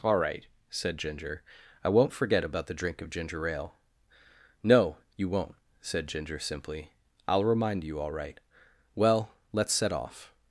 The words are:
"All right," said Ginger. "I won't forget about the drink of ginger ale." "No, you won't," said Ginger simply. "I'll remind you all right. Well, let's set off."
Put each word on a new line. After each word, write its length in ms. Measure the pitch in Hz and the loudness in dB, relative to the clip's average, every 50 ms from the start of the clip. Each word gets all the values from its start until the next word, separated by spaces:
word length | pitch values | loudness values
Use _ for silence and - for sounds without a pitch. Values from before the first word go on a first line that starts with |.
| - | 4
"All 140 | 110 107 | 4 4
right," 300 | 92 80 76 76 - - - _ _ _ _ | 4 2 0 -2 -6 -12 -18 _ _ _ _
said 280 | - - - 90 82 | -10 -4 -4 -4 -4
Ginger. 460 | 76 - 78 76 71 76 73 76 - _ - - - - - - _ - | -4 -6 -6 -6 -6 -8 -8 -10 -10 _ -20 -20 -20 -20 -20 -20 _ 0
"I 60 | 90 | 4
won't 240 | 98 113 131 - - | 6 6 6 4 2
forget 300 | - 139 101 110 92 82 | -4 0 2 2 2 2
about 240 | 80 80 85 80 | 0 -4 -6 -4
the 60 | - 87 | -6 -6
drink 280 | - 87 87 80 - | -4 -4 -4 -4 -6
of 80 | - 85 | -10 -8
ginger 380 | - 87 82 80 85 78 80 | -6 -6 -6 -6 -6 -4 -4
ale." 280 | 82 80 71 76 - - _ _ _ _ _ _ _ _ - - - - - - _ _ _ - | -4 -4 -4 -6 -8 -12 _ _ _ _ _ _ _ _ -20 -20 -20 -20 -20 -20 _ _ _ 4
"No, 340 | 104 123 123 101 80 73 - _ _ _ | 6 6 6 6 4 -2 -10 _ _ _
you 140 | - 98 90 | -4 -2 0
won't," 260 | 92 98 82 - - _ _ _ _ _ | 0 -2 -2 -4 -10 _ _ _ _ _
said 260 | - - - 85 76 | -10 -4 -4 -4 -4
Ginger 320 | 71 - 78 78 76 78 73 | -4 -6 -6 -6 -6 -8 -8
simply. 520 | - - 76 76 - - 78 78 76 - _ _ _ _ _ _ _ | -6 -6 -8 -8 -8 -10 -10 -10 -10 -14 _ _ _ _ _ _ _
"I'll 180 | - 92 98 101 | 0 2 2 4
remind 380 | 113 117 113 113 107 104 92 80 | 4 2 2 2 0 -2 -4 -4
you 160 | 78 76 76 | -4 -6 -4
all 120 | 76 76 | -4 -4
right. 280 | 78 78 73 73 73 - _ _ _ - - _ _ _ _ _ _ | -4 -6 -8 -8 -12 -18 _ _ _ -20 -20 _ _ _ _ _ _
Well, 360 | 98 104 113 110 113 113 - - _ _ _ - | 4 4 4 4 4 0 -6 -12 _ _ _ 0
let's 200 | 107 104 - - | 0 0 2 0
set 200 | - 113 101 90 | 0 0 0 0
off." 400 | 67 60 - - - - - _ _ _ _ | -2 -4 -6 -12 -18 -20 -20 _ _ _ _